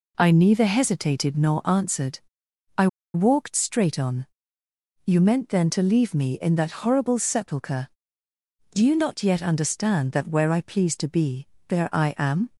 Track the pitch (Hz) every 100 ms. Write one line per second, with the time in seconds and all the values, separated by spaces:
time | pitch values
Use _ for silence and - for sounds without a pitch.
0 | _ - 175 165 185 220 214 220 269 180
1 | 151 139 143 147 156 156 - 190 190 -
2 | 131 - _ _ _ _ _ - 190 _
3 | _ 170 208 285 - - - 247 175 -
4 | 131 127 131 _ _ _ _ _ _ _
5 | - 175 190 262 - 190 165 196 185 233
6 | 233 151 131 131 - 165 160 - 226 269
7 | 247 247 - 233 - 143 - 131 135 _
8 | _ _ _ _ _ _ _ 202 240 320
9 | 311 - 202 180 175 156 151 - 214 185
10 | 131 143 135 156 156 170 - 202 175 -
11 | 143 165 151 127 - - _ 175 165 -
12 | 151 - 143 156 240